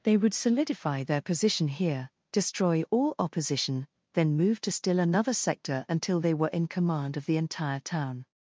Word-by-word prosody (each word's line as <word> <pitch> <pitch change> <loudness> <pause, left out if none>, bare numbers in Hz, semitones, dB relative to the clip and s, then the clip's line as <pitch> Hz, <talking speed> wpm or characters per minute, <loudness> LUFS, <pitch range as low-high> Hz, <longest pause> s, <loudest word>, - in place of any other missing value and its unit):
They 215 -2 +6
would 215 0 +3
solidify 240 - 0
their 145 +2 0
position 180 -1 +2
here, 140 -3 -2 0.2
destroy 180 -4 +2
all 270 +7 +2
opposition, 140 -5 -1 0.3
then 155 -3 +3
move 200 +8 +3
to 200 - -2
still 180 -1 +1
another 190 +8 +3
sector 150 -8 -1
until 165 +1 0
they 170 -1 +3
were 155 0 +1
in 170 0 -1
command 160 -6 -1
of 140 - -7
the 160 - +1
entire 155 -3 -2
town. 135 -5 -5
165 Hz, 170 wpm, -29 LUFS, 145-195 Hz, 0.3 s, They